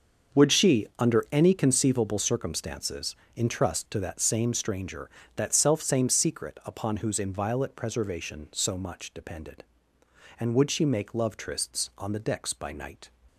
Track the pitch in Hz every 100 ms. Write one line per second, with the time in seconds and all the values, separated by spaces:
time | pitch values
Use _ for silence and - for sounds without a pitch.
0 | _ _ _ 143 143 - 202 117 - -
1 | 117 113 - 147 175 190 135 - 135 127
2 | 104 104 - 120 - - - 67 - 71
3 | - - _ - 117 - 139 - - 107
4 | 87 - - 113 120 117 - 95 95 76
5 | - - - - 107 - 147 156 - 131
6 | 127 - 165 - 73 - - - 113 104
7 | 113 104 98 95 101 127 135 - 113 120
8 | 101 85 - 76 76 - - 92 92 -
9 | - - - 80 78 - - _ _ _
10 | _ _ - - 117 120 139 - 151 110
11 | 107 113 113 - - - - - - -
12 | 98 107 113 113 - - 73 71 69 -
13 | - _ _